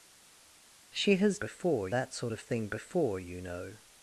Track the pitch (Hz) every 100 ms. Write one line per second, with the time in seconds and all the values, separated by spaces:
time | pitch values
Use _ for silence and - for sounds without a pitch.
0 | - - - - - - - - - -
1 | - 190 208 185 - - 180 131 95 123
2 | 123 - 120 110 - 120 107 117 - 185
3 | 135 95 90 90 90 87 92 107 - -